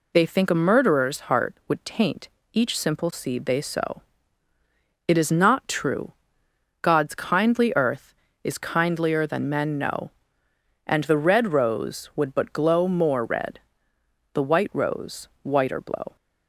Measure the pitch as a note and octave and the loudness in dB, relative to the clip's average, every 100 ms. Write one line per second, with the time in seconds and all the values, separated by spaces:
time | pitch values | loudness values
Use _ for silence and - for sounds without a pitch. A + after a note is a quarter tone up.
0 | _ F3 E3 - F#3+ E3 E3+ A#3+ B3 C#3+ | _ 2 2 0 2 2 4 4 4 2
1 | C3 D3 - B2 - - _ - - - | 2 -4 0 0 0 -8 _ -6 -6 -2
2 | F#3+ - - _ _ G#3+ A#3 - D#3+ D#3 | -2 -2 -14 _ _ -2 -2 -2 -2 -2
3 | E3+ - - B2 - B2+ - - - - | -4 -6 -6 -4 -2 -2 -2 -4 -6 -8
4 | _ _ _ _ _ _ _ _ _ _ | _ _ _ _ _ _ _ _ _ _
5 | - E3 D#3 E3 G3 C4 - - C#3+ A2+ | 0 2 2 4 4 4 -2 -4 -4 -4
6 | - _ _ _ _ _ _ _ F3 D#3+ | -8 _ _ _ _ _ _ _ 2 2
7 | D3+ - - F3+ A3+ A#3+ A#3+ - B2 C3+ | 0 -8 -2 2 2 2 2 2 0 -2
8 | _ _ _ _ - - - E3+ E3+ E3 | _ _ _ _ -8 -8 -4 0 0 0
9 | E3 D#3 D#3 C3+ C3+ D3 D3+ D3 C#3 - | 0 0 -2 -4 -4 -2 -2 -4 -4 -6
10 | - _ _ _ _ _ _ _ - D3+ | -10 _ _ _ _ _ _ _ -2 -2
11 | D3 D#3 D#3 G#3 A3+ D3 A#2 A2 B1+ - | 2 2 4 2 2 2 0 -2 -6 -10
12 | - - C#3 C#3 - - D#3 E3+ F#3 F3 | -10 -4 -2 -2 -4 -2 2 2 2 0
13 | D#3+ C3 A2+ - - - _ _ _ _ | 2 0 0 -2 -4 -10 _ _ _ _
14 | _ _ _ - C#3 E3 G#3 C#3+ F2 - | _ _ _ -4 2 0 0 -2 -2 -4
15 | - - - _ C#3+ C#3 C3 - - - | -10 -14 -18 _ -2 0 0 -4 -8 -12
16 | - _ _ _ | -12 _ _ _